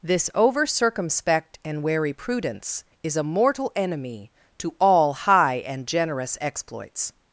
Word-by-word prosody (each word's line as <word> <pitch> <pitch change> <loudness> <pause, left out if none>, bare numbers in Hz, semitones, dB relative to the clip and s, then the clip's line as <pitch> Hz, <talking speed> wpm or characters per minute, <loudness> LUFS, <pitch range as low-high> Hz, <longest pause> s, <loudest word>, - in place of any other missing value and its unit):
This 175 0 +1
over 265 +9 +4
circumspect 175 - 0
and 150 -1 -6
wary 155 -2 0
prudence 245 - -5 0.2
is 160 -1 -3
a 155 - 0
mortal 260 - +1
enemy 130 - -5 0.3
to 165 - -6
all 175 -7 +6
high 185 -6 +5
and 130 -2 -9
generous 150 -6 -2
exploits. 145 -1 -6
160 Hz, 130 wpm, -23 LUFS, 150-195 Hz, 0.3 s, all